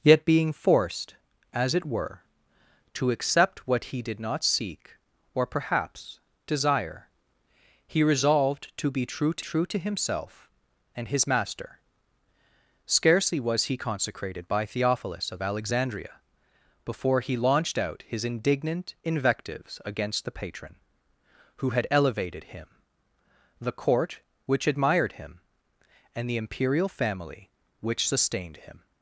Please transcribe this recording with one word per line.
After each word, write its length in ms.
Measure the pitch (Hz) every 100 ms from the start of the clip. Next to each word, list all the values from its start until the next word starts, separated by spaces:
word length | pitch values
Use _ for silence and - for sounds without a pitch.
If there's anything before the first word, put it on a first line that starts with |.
Yet 220 | 151 156
being 260 | - 160 160
forced, 640 | - - 139 87 - - - _ _ _
as 220 | 120 131
it 100 | 165
were, 380 | 160 110 80 - _ _ _ _ _ _ _
to 160 | - 123
accept 560 | 117 - 170 185 - -
what 180 | 120
he 160 | - 127
did 180 | 113 104
not 240 | 110 143
seek 520 | - - 104 76 - - _ _ _
or 100 | 127
perhaps 760 | 123 147 - 151 82 - - - _ _ -
desire, 600 | 147 147 139 85 - - _ _ _ _ _ _ _
he 180 | _ 156
resolved 720 | 151 139 143 151 139 143 - -
to 120 | 147
be 160 | 131
true 280 | 123 - 151
to 120 | 165
true 260 | - 160 175
to 120 | 190
himself 720 | 180 208 - 90 80 - - _ _ _ _ -
and 120 | 117
his 180 | 139 139
master. 540 | 123 101 - - - _ _ _ _ _ _ _ _ _ _ -
Scarcely 520 | - 160 180 - 156
was 260 | 117 113
he 120 | - 127
consecrated 720 | 120 101 - - 95 90 87
by 160 | 104
Theophilus 680 | 107 123 123 127 101 85 -
of 120 | 92
Alexandria 800 | 95 104 107 120 131 101 - - _ _ _ _ _ _
before 360 | - - 131 131
he 160 | 120 123
launched 400 | 123 143 165 -
out 260 | 90 - -
his 180 | 113
indignant 680 | 120 117 123 143 151 175 - -
invectives 760 | 165 160 123 117 - 76 - -
against 400 | 104 101 104 -
the 80 | -
patron 440 | - 92 - 85 90 _ _ _ _ _ _ _ -
who 140 | 131
had 160 | 117 -
elevated 540 | 143 139 107 92 -
him, 240 | - 90 78 _ _ _ _ _ _ _ _ _
the 120 | 120
court 480 | - - 120 170 - _ _ -
which 200 | 135 -
admired 460 | 139 139 175 117
him, 280 | - 78 78 _ _ _ _ _ _ _
and 140 | - 120
the 100 | 117
imperial 500 | 110 - 131 147 190
family 600 | - 113 95 82 - - _ _ _
which 280 | 110 117 -
sustained 480 | 135 - 104 87 73
him. 260 | - - _ _